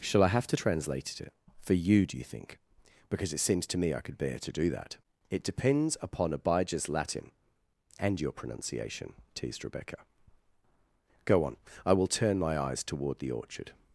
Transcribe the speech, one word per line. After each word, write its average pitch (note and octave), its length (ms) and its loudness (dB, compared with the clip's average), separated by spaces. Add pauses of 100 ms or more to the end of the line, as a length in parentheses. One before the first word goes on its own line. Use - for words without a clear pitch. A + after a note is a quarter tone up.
Shall - 220 6
I F#2 60 8
have A#2+ 180 2
to - 100 0
translate D2 680 -2
it - 140 -12 (300)
for - 120 4
you, F#2 320 6
do - 120 -10
you B1 60 -10
think, - 360 -14 (480)
because F#2+ 240 -4
it D#2 80 -6
seems F2+ 280 2
to G2+ 100 -4
me E2+ 160 2
I B1+ 80 -4
could - 160 -12
bear C2 200 -4
to - 140 -8
do D#2+ 180 2
that!" - 280 -8 (320)
"It F#2+ 120 -2
depends D3 600 0
upon E2+ 320 -2
Abijah's E2+ 540 0
Latin - 440 -4 (640)
and G2 220 0
your C#2+ 120 -2
pronunciation," - 800 -8 (200)
teased - 300 -8
Rebecca. - 400 -10 (1200)
"Go F#2 200 6
on; B1+ 120 -4 (300)
I F#2+ 80 6
will F#2 140 4
turn G#2 300 2
my D#2+ 200 0
eyes C2+ 260 -2
toward C#2 360 -4
the C2 120 -4
orchard." - 400 -10 (240)